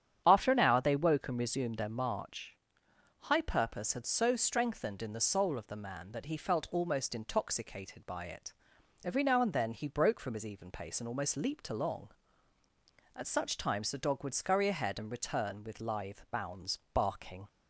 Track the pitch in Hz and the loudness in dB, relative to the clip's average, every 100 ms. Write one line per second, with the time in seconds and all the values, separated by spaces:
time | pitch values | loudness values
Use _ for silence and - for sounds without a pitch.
0 | _ _ 165 190 - 262 147 123 147 147 | _ _ 8 8 8 6 6 6 4 4
1 | 170 143 - 123 120 135 123 113 107 113 | 4 4 2 -2 -2 0 -2 -2 -4 -2
2 | 127 101 - - - _ _ _ _ _ | -2 -2 -6 -12 -14 _ _ _ _ _
3 | _ _ - 311 330 151 113 123 110 127 | _ _ 0 0 2 2 0 -2 -4 -4
4 | - - 233 247 - 247 240 220 - 98 | -2 2 2 2 2 2 0 -2 -6 -4
5 | 110 110 - 196 196 131 - 107 101 90 | -6 0 2 2 2 0 -4 -8 -8 -10
6 | 92 113 143 156 - 170 - 175 175 139 | -8 -8 -6 -6 0 0 2 -2 0 0
7 | - 113 107 - - - - 101 95 - | 0 -6 0 -2 0 -6 -6 -10 -10 -12
8 | - 90 87 82 - _ _ _ _ _ | -8 -6 -6 -10 -14 _ _ _ _ _
9 | 180 226 277 247 240 139 113 117 147 - | -2 0 2 2 2 2 0 -2 -4 4
10 | 180 233 135 110 107 101 92 - 82 - | 4 4 -4 -4 -6 -8 -12 -10 -8 -6
11 | 117 131 143 135 233 294 - 110 156 95 | -4 -2 -2 0 -2 -4 -6 -2 -2 -4
12 | - _ _ _ _ _ _ _ _ _ | -12 _ _ _ _ _ _ _ _ _
13 | _ - - - - - - 104 107 139 | _ -10 -2 -2 0 -2 0 0 -2 -2
14 | 151 139 139 - - 196 202 170 110 98 | 0 0 -2 -4 2 4 4 0 -2 -2
15 | 110 120 - 139 101 101 107 - 113 107 | -6 -6 -2 -2 -2 -4 -10 -6 -4 -2
16 | 98 - - 117 92 92 85 - _ - | -4 -10 -6 -4 -4 -8 -8 -8 _ 2
17 | 101 - - 92 101 _ | 2 -2 -12 -12 -14 _